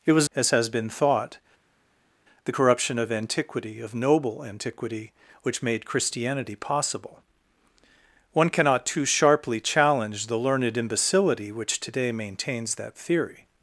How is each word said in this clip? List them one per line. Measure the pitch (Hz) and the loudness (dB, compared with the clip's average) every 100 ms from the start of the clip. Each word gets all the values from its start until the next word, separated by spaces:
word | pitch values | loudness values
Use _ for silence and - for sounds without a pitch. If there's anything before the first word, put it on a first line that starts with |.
It | - | 4
was | 156 147 | 4 2
as | - 123 | 0 2
has | 127 113 | 2 2
been | 117 110 | -4 -6
thought, | - 143 123 120 - _ _ _ _ _ _ _ _ _ _ | 0 2 2 -2 -14 _ _ _ _ _ _ _ _ _ _
the | - | -6
corruption | 123 127 123 - 120 | 4 4 6 2 -2
of | 113 | -2
antiquity, | 110 113 - 147 123 110 110 | -2 -2 -4 -4 -6 -8 -12
of | 113 | -10
noble | 117 131 156 131 113 | -2 4 4 2 -6
antiquity, | 131 101 123 - 117 110 110 _ _ - | -12 -8 -10 -8 -8 -8 -10 _ _ -6
which | 135 - | -4 -2
made | 123 113 | -2 -2
Christianity | - 127 - 123 120 139 110 104 | -2 -2 -2 -4 -4 -4 -6 -10
possible; | - 147 - 101 - - _ _ _ _ _ _ _ _ _ _ _ | -4 -2 -2 -6 -12 -20 _ _ _ _ _ _ _ _ _ _ _
one | 160 165 | 2 2
cannot | - 147 127 - | 4 4 2 0
too | 156 | -2
sharply | 139 - 151 147 - 113 | 0 4 6 6 2 -4
challenge | - 156 147 139 107 104 110 | 0 4 4 4 -2 -6 -4
the | 113 | -2
learned | 131 135 123 117 | 0 0 0 -2
imbecility | 117 107 - 190 190 110 104 | -2 -2 2 4 4 0 -4
which | 110 110 - | -8 -6 -6
today | - 131 123 | -6 -4 -2
maintains | 113 104 98 - 120 113 - | -4 -6 -6 -6 -4 -6 -8
that | 110 - | -10 -14
theory. | - 170 127 - _ _ | -2 0 0 -8 _ _